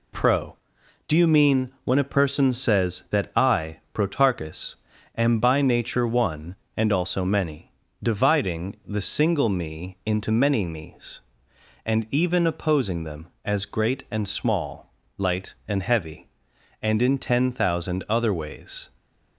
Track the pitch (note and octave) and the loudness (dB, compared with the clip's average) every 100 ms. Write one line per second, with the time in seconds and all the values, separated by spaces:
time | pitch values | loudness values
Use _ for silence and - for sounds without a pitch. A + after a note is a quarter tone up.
0 | _ - B2+ F#2 D#2 - _ _ _ _ | _ 0 2 2 -2 -14 _ _ _ _
1 | - D#3+ E3+ D#3 C#3+ C3 B2+ _ - C3 | 0 4 6 6 6 4 0 _ 0 0
2 | C#3 C#3 C#3 - C3+ B2 - G2+ F#2 - | 2 0 2 2 0 2 2 2 2 -4
3 | - G#2 F#2+ - C3 G2 D#2+ D#2 _ - | -2 -2 0 0 2 0 -2 -12 _ -4
4 | G2 - C3+ A#2+ D#2+ - - - _ - | -4 2 2 2 -6 -6 -8 -12 _ -20
5 | _ - A#2 A#2 A#2+ C#3 C3+ A#2+ A#2 B2 | _ -2 0 2 2 2 2 0 0 -2
6 | A#2+ A#2+ G#2 D2+ D#2+ F#2+ _ - A2+ G2 | 0 0 0 -2 -10 -12 _ -2 0 2
7 | F2 - F#2 G2+ F2 D#2 - _ _ _ | 0 -2 0 0 -2 -8 -18 _ _ _
8 | A2 G#2 C3+ D#3+ G2 E2 F2+ - - G2+ | -4 2 2 2 0 -4 -6 -8 -6 -4
9 | - - D#3+ D#3 A#2 F#2 D#2+ D#2 F2+ - | -4 0 0 2 0 0 -4 -6 -10 -8
10 | - G#2+ G#2 A2 C#3+ C3 F2 D#2+ D#2 - | -2 -2 0 0 2 0 -2 -6 -12 -14
11 | - - _ _ _ _ _ _ - A2 | -14 -14 _ _ _ _ _ _ -2 -2
12 | A2 C#3+ E3+ F3 E3+ D#3+ - D3+ G#2 E2+ | 0 -2 0 2 0 0 0 2 0 -4
13 | D#2+ D2+ E2 _ G#2 G#2 - - A2 A#2 | -4 -8 -12 _ -2 -2 -2 -2 0 -2
14 | - A2 G#2 - A#2+ G2 D2 D2 - _ | -4 -4 -2 -2 0 0 -2 -10 -18 _
15 | _ - F#2+ F2+ - - - G2+ F#2 A#2 | _ -2 0 0 -6 -18 -4 -4 0 -2
16 | E2 D#2+ - _ _ _ _ _ A2 A2 | -2 -14 -20 _ _ _ _ _ -2 2
17 | B2 C3+ - B2 B2+ A#2+ G2 F2 E2+ F#2 | 2 0 0 2 2 0 0 0 -2 -4
18 | - A2+ A2+ F2 D#2 - E2 - - _ | 0 0 0 -2 -4 -10 -10 -10 -10 _
19 | _ _ _ | _ _ _